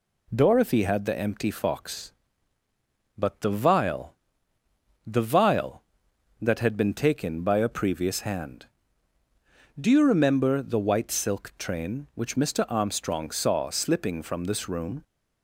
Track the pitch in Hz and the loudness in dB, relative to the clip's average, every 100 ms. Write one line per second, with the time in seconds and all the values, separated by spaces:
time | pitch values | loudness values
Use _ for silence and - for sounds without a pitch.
0 | _ _ _ 117 156 240 233 117 95 101 | _ _ _ 2 4 4 4 2 2 0
1 | 104 76 104 95 107 - 87 73 - - | -2 -2 -4 -2 -6 -2 -4 -4 -8 -14
2 | - _ _ _ _ _ _ _ _ _ | -14 _ _ _ _ _ _ _ _ _
3 | _ - 101 _ 107 101 143 185 101 67 | _ -4 -4 _ -4 0 2 2 0 -4
4 | - _ _ _ _ _ _ _ _ _ | -10 _ _ _ _ _ _ _ _ _
5 | - 113 113 165 220 117 67 - _ _ | -2 -2 2 4 4 2 -2 -12 _ _
6 | _ _ _ _ 110 110 117 107 104 92 | _ _ _ _ 0 2 0 2 0 2
7 | 147 151 87 82 90 104 117 - 101 85 | 0 0 -4 -4 0 2 0 0 -2 0
8 | 90 - 110 92 73 60 - _ _ _ | -2 -2 -6 -6 -8 -14 -20 _ _ _
9 | _ _ _ _ _ _ _ - 160 285 | _ _ _ _ _ _ _ -4 4 6
10 | 294 185 143 135 131 139 117 113 101 104 | 6 6 4 4 2 0 0 0 2 0
11 | 110 - - 98 - _ - 87 82 127 | 0 -4 -2 -4 -6 _ -6 -4 -4 -6
12 | 147 - 113 - 147 - 208 113 104 - | -10 -8 -4 -2 0 0 0 0 0 -2
13 | - 82 78 - 123 85 69 - - - | -4 -4 -4 -2 0 0 -2 -4 -2 -2
14 | 104 82 - 85 87 104 - 87 85 135 | -2 -6 -6 -6 -4 -4 -4 -6 -6 -8
15 | - _ _ _ | -12 _ _ _